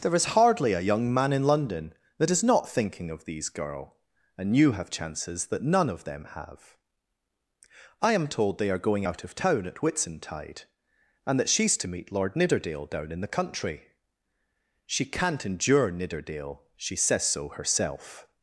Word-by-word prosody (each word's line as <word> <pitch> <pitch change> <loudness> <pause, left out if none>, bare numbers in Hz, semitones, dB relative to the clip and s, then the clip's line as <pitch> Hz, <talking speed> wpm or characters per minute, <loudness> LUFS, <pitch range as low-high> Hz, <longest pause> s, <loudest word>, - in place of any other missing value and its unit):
"There 170 - +1
is 170 +4 +2
hardly 230 +1 +6
a 85 - -1
young 105 +6 +1
man 130 +2 +3
in 135 0 +1
London 130 - +1 0.2
that 160 +3 +2
is 180 +5 +4
not 245 +1 +4
thinking 95 -7 -4
of 80 0 -12
these 80 -3 -5
girl, 70 -3 -9 0.4
and 100 +5 -1
you 150 0 +8
have 90 -7 -7
chances 80 +2 -5
that - - -4
none 180 +6 +3
of - - -11
them - - -10
have. - - -16 1.2
I 220 +2 +4
am 165 -8 +1
told 105 -9 -1
they 100 -2 0
are 95 - -1
going 100 +1 0
out - - -5
of - - -13
town - - +1
at - - -12
Whitsuntide, 80 -2 -4 0.6
and 135 -1 +1
that - - -1
she's 220 -2 +5
to 95 - -4
meet 90 +2 -11
Lord 95 +6 -2
Nidderdale 85 - 0
down 75 +2 -8
in 85 +3 -8
the 105 - -6
country." 180 0 -4 1.0
"She - - 0
can't 180 -9 -2
endure 100 +6 +3
Nidderdale. 75 -5 -8
She - - -5
says - - +3
so 70 0 0
herself." - - -2
100 Hz, 175 wpm, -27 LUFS, -, 1.2 s, you